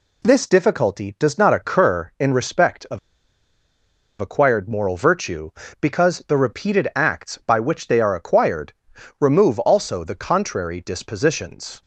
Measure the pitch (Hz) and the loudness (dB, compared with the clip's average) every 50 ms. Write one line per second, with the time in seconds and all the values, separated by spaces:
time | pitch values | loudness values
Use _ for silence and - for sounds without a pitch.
0 | _ _ _ _ - 202 277 262 - - 180 185 175 220 185 - 123 101 92 - | _ _ _ _ 2 4 4 4 4 2 2 4 4 2 0 2 -2 -2 -2 -4
1 | 104 101 98 _ 147 151 135 - 208 180 123 92 _ - - 190 185 127 90 87 | -10 -10 -4 _ -2 -2 2 2 4 4 4 2 _ -2 0 2 2 2 2 -2
2 | 85 - _ _ 139 139 131 127 117 - - - 180 139 - - - - 127 104 | -6 -10 _ _ -2 0 0 0 -2 -2 0 0 0 0 0 -8 -12 -12 -12 -12
3 | _ _ _ _ _ _ _ _ _ _ _ _ _ _ _ _ _ _ _ _ | _ _ _ _ _ _ _ _ _ _ _ _ _ _ _ _ _ _ _ _
4 | _ _ _ - 101 - - - 143 135 117 107 95 101 110 104 104 95 92 87 | _ _ _ -12 -12 -6 0 0 2 2 2 0 -2 -4 -6 -4 -2 -4 -4 0
5 | 107 156 180 175 - - 87 76 78 80 _ - - - - _ - 147 - - | 2 0 0 0 -4 -8 -8 -8 -10 -12 _ -18 -20 -20 -8 _ -4 -2 0 2
6 | 175 180 170 - - - 151 135 135 120 - - - 202 202 202 - - _ 135 | 0 0 0 -4 -4 -2 0 0 0 0 -2 -6 -4 0 0 0 0 0 _ 0
7 | 151 143 85 - - - - - _ - 117 110 113 135 165 - - - 127 117 | 0 0 -2 -4 -12 -18 -18 -10 _ 0 0 0 0 -2 -4 -6 -2 0 2 2
8 | 110 104 95 85 _ - 185 220 247 151 90 80 - - _ _ _ _ - - | 2 2 0 -4 _ 2 2 2 2 2 -2 -4 -8 -12 _ _ _ _ -20 -20
9 | - - _ _ 147 135 139 180 214 170 113 110 - 135 185 208 - - 113 90 | -20 -20 _ _ 0 2 4 4 4 2 2 0 2 2 2 2 0 -4 -8 -8
10 | 82 80 101 _ - - 170 196 208 - - 98 90 82 87 90 - - 92 - | -6 -8 -10 _ -4 -2 -2 -2 -2 -4 -6 -6 -6 -4 -8 -8 -8 -8 -10 -10
11 | - - 110 95 123 165 - - 95 78 - - - - - - _ | -8 -10 -6 0 0 0 0 -2 -10 -12 -14 -16 -16 -16 -18 -18 _